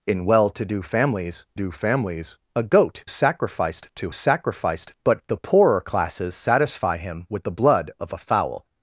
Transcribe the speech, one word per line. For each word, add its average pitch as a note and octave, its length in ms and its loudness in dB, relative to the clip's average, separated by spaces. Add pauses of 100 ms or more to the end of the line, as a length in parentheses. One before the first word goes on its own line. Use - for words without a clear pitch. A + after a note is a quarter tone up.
"In F#2 180 0
well G#2+ 240 6
to G#2+ 160 -6
do G2+ 160 -4
families G2+ 720 -2
do G2 160 -4
families, G2 680 -4 (160)
a A#2+ 80 0
goat C3 460 2
sacrificed - 840 -2
to F2+ 180 -6
sacrificed, - 880 -2
but A#2 240 0
the A2 100 -4
poorer D#3+ 440 4
classes F2 560 -4
satisfy A#2 600 0
him E2+ 320 -10
with G#2 180 -6
the F2+ 120 -4
blood A2 420 4
of F#2 140 -8
a - 60 -8
fowl. D2+ 480 -2 (160)